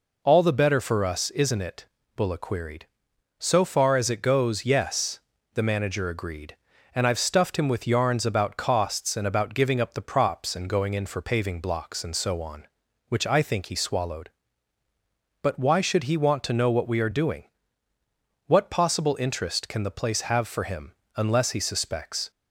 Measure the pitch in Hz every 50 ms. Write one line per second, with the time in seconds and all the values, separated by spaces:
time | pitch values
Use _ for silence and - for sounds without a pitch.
0 | _ _ _ _ _ 139 151 175 175 170 139 117 147 147 139 131 - - 117 104
1 | 98 92 87 - - - - 131 143 127 123 101 92 85 _ - - _ _ _
2 | _ _ _ - 110 95 87 82 - - 104 87 85 78 78 78 - _ _ _
3 | _ _ _ _ _ _ _ _ - - - 175 185 - - 151 135 135 135 131
4 | 117 120 120 107 - 127 135 135 123 120 110 98 - 120 139 131 95 - - -
5 | - - - - _ _ _ _ _ _ _ - 110 110 107 107 104 101 92 104
6 | 92 87 85 85 - 85 80 76 73 78 - _ _ _ _ _ _ _ _ 127
7 | 123 120 123 - - - - 185 180 - - - 156 139 123 110 - 117 117 120
8 | 127 123 123 117 110 117 104 107 104 98 - - - - 127 113 101 98 - -
9 | - - - 113 101 101 95 107 104 98 107 127 135 127 135 123 117 - _ 117
10 | - - - 139 120 95 85 - - - - 92 90 92 104 101 98 101 101 101
11 | 98 - - 92 - - 123 113 101 98 87 85 85 92 85 80 - - - -
12 | - 85 78 - - 104 90 85 80 78 76 76 - _ _ _ _ _ _ _
13 | _ _ 123 113 - 110 123 151 151 - - 101 - - 92 - - - - 92
14 | 87 87 80 80 80 - _ _ _ _ _ _ _ _ _ _ _ _ _ _
15 | _ _ _ _ _ _ _ _ - 143 - - 127 131 160 190 185 - - 180
16 | 127 127 165 160 147 147 147 135 - - 120 117 123 123 117 120 - 117 117 113
17 | 113 110 101 139 160 147 87 71 - _ _ _ _ _ _ _ _ _ _ _
18 | _ _ _ _ _ _ _ _ _ - 151 196 - - - - 175 160 - -
19 | 156 147 139 - 127 131 - - 95 85 - - - - - 110 101 98 - -
20 | - 113 110 - - - 117 120 117 - - - 98 - 95 78 73 73 _ _
21 | _ _ _ - 107 107 113 123 127 - - 104 - - 101 - - _ - 80
22 | - _ - - - - _ _ _ _